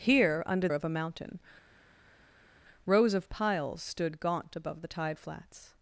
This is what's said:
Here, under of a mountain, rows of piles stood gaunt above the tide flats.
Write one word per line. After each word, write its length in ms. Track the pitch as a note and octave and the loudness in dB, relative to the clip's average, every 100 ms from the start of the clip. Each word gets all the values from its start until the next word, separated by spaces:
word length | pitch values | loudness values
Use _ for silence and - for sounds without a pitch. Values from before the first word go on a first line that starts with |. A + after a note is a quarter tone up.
Here, 380 | - C4+ F3+ D#3 - | 6 6 6 2 0
under 200 | F#3 F3+ | 0 2
of 140 | D3 D#3+ | 0 0
a 20 | |
mountain, 520 | D#3+ D#3+ - - - - - - - - - - - - _ - - - - - | -2 -4 -8 -14 -14 -18 -20 -20 -20 -20 -20 -20 -20 -20 _ -20 -20 -20 -12 4
rows 280 | G3+ A#3 | 6 6
of 160 | G3 - | 2 -2
piles 540 | - G#3+ F#3 C#3 E3 | -4 0 0 -2 -6
stood 340 | - - E3 D#3 | -10 -4 -4 -2
gaunt 380 | E3+ E3+ D#3+ E3 | -4 -4 -6 -10
above 260 | D#3+ D3+ | -8 -8
the 60 | E3 | -10
tide 280 | - D#3+ D#3 | -6 -6 -6
flats. 580 | - D3+ - - - _ | -12 -14 -16 -20 -20 _